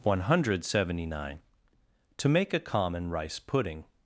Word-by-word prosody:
One 100 -3 +3
hundred 105 - +3
seventy 85 -6 0
nine 75 0 -8 0.8
To 140 - +2
make 175 +5 +4
a - - +3
common 90 - -2
Rice 80 -1 -4
Pudding. 80 0 -2
90 Hz, 150 wpm, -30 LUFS, 80-110 Hz, 0.8 s, make